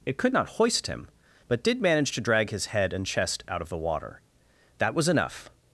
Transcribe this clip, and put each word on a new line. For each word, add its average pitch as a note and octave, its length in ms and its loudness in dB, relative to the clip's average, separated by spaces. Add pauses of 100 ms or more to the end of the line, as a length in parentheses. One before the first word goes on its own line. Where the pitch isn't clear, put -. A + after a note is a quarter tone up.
It C3+ 120 -4
could B3+ 160 2
not D3+ 280 -2
hoist A#3 280 2
him, A#1+ 220 -8 (400)
but A#2+ 140 0
did B3+ 180 2
manage D#3 320 4
to C3 100 -6
drag A2 300 2
his G2+ 160 -4
head F#2+ 260 0
and F#2+ 140 -4
chest - 400 -2
out F2+ 140 -4
of D#2+ 80 -8
the F2 80 -6
water. D#2+ 440 -4 (580)
That A2 160 0
was D#3 140 2
enough. C3 400 0 (240)